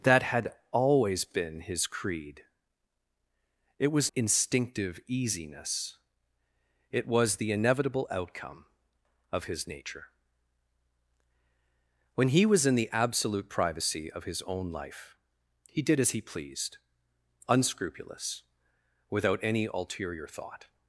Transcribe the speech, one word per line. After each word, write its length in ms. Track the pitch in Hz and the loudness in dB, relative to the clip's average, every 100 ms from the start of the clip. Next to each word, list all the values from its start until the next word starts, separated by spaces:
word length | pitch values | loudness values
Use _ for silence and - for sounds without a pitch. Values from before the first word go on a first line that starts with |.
That 200 | 131 127 | 8 6
had 300 | - 120 104 - _ | 6 -2 -2 -12 _
always 540 | 117 131 143 104 92 | 2 6 6 4 0
been 360 | - 98 82 80 | -2 -4 -4 -6
his 240 | 82 85 | -6 -4
creed. 580 | - - 104 82 73 71 - _ _ _ _ _ _ _ _ _ _ _ _ _ | -4 -4 -4 -4 -8 -18 -20 _ _ _ _ _ _ _ _ _ _ _ _ _
It 140 | 139 | 2
was 200 | 151 - | 2 2
instinctive 840 | - 110 - - 127 120 - 98 85 - | 0 2 2 2 0 0 -4 -6 -6 -6
easiness: 920 | 127 120 90 78 71 76 - - - _ _ _ _ _ _ _ _ _ | -4 -2 -4 -8 -12 -8 -6 -8 -14 _ _ _ _ _ _ _ _ _
it 160 | 117 123 | -6 2
was 300 | 117 117 - | 2 2 0
the 160 | 107 | -2
inevitable 560 | 104 113 131 139 131 123 | 2 2 2 0 -2 -4
outcome 540 | 92 87 - 69 71 _ _ _ _ _ _ _ | -6 -6 -10 -14 -14 _ _ _ _ _ _ _
of 140 | 92 | -6
his 200 | - 82 | -4 -8
nature. 420 | - 71 - 78 - _ _ _ _ _ _ _ _ _ _ _ _ _ _ _ _ _ _ _ _ - | -8 -10 -12 -14 -18 _ _ _ _ _ _ _ _ _ _ _ _ _ _ _ _ _ _ _ _ 2
When 120 | 131 | 4
he 160 | 151 | 6
was 220 | 214 196 135 | 6 6 6
in 80 | |
the 140 | 123 110 | 4 2
absolute 580 | 113 120 117 113 101 98 | 0 0 0 0 -2 -2
privacy 600 | - 85 80 - 80 78 | 0 0 0 -4 -4 -8
of 140 | 85 | -8
his 180 | 92 82 | -8 -8
own 300 | - 92 92 | -6 -6 -4
life, 440 | 78 71 - - _ _ _ _ _ _ | -8 -10 -14 -18 _ _ _ _ _ _
he 140 | - | -4
did 180 | 135 147 | 0 2
as 100 | 123 | 2
he 100 | 113 | -2
pleased, 580 | - 87 71 67 - - _ _ _ _ _ _ - | -8 -10 -10 -10 -10 -12 _ _ _ _ _ _ 2
unscrupulous, 960 | 123 123 - 85 - - - - - _ _ _ _ _ _ _ | 2 2 -2 -8 -8 -16 -12 -10 -12 _ _ _ _ _ _ _
without 300 | 104 101 101 | 0 2 0
any 260 | 107 110 107 | 0 0 -2
ulterior 600 | 90 90 - 92 82 73 | -4 -6 -6 -6 -8 -10
thought. 400 | - - - - _ | -12 -14 -16 -20 _